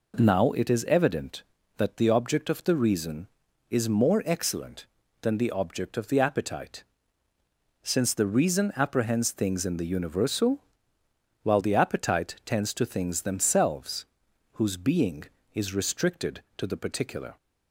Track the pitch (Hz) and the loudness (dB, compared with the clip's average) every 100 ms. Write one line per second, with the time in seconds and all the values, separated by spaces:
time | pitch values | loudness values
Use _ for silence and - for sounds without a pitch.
0 | _ - 110 92 120 - 117 120 120 170 | _ 4 4 6 4 2 0 0 2 4
1 | 156 82 69 - _ _ _ - 104 - | 4 0 -6 -14 _ _ _ -4 -4 2
2 | 113 113 123 151 - 156 - 165 113 92 | 4 4 2 -4 -2 -2 0 2 2 2
3 | 82 78 95 _ _ _ _ 117 113 104 | -2 -10 -12 _ _ _ _ -2 2 4
4 | 135 208 - 170 - 87 64 62 - _ | 4 4 0 -2 -2 -6 -10 -16 -20 _
5 | _ _ 113 107 120 95 90 - 92 - | _ _ -2 0 0 -2 -4 -4 -6 -6
6 | 107 135 135 127 - 71 67 - _ _ | -2 0 2 0 -4 -10 -10 -16 _ _
7 | _ _ _ _ _ _ _ _ - 131 | _ _ _ _ _ _ _ _ -2 0
8 | 123 - 101 110 180 180 202 131 143 135 | 0 0 2 4 2 2 -2 0 0 0
9 | 113 117 117 - 98 92 95 87 85 92 | 0 0 -2 -2 -2 0 -2 -4 -2 -2
10 | 85 85 131 - 233 277 _ _ _ _ | -2 0 0 2 0 0 _ _ _ _
11 | _ _ _ _ 107 104 104 101 - - | _ _ _ _ 2 2 4 2 2 0
12 | - 87 87 - - 110 104 - 120 98 | 0 -2 -2 -12 -4 -2 -2 -4 -4 -2
13 | 90 85 101 95 - 196 139 71 - - | -4 -4 -4 -2 2 2 2 -2 -8 -10
14 | - _ _ _ _ - 107 90 101 175 | -12 _ _ _ _ -2 -2 0 0 2
15 | 107 73 - _ _ - 98 98 - - | 0 -2 -16 _ _ -6 -2 -2 -4 -2
16 | 175 - 80 65 _ - 98 95 92 - | -2 -2 -8 -8 _ -10 -6 -6 -6 -6
17 | 131 76 62 - _ _ _ | -6 -8 -12 -16 _ _ _